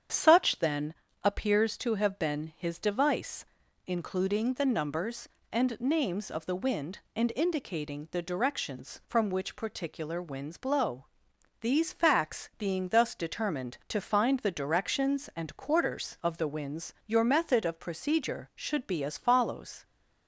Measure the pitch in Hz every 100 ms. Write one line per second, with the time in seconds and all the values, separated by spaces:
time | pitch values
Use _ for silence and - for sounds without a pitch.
0 | _ - - 339 - - 156 147 151 -
1 | _ _ 202 - 214 208 220 - 240 202
2 | 208 185 156 147 160 - 170 170 208 208
3 | 294 196 - - - _ _ _ - 180
4 | 160 185 190 208 233 254 277 196 147 156
5 | 208 240 - _ _ 220 254 240 254 320
6 | 233 185 - 160 - 185 254 190 143 -
7 | _ - 233 233 349 311 - 170 147 147
8 | 156 175 170 180 254 - - 127 131 -
9 | _ 233 214 185 - - 220 - 165 -
10 | 151 170 170 135 143 170 262 285 190 123
11 | - _ _ _ - _ 226 285 320 -
12 | 330 202 156 - - _ 202 190 185 226
13 | 233 - 165 - 214 143 127 - _ 208
14 | - 208 240 269 202 165 143 165 196 -
15 | 269 277 - - 160 - - 330 151 127
16 | - - 170 165 151 151 139 156 - -
17 | - 226 233 294 330 233 170 - - 160
18 | - 311 202 135 135 - - 294 - 165
19 | 143 - - 254 202 123 - - - _
20 | _ _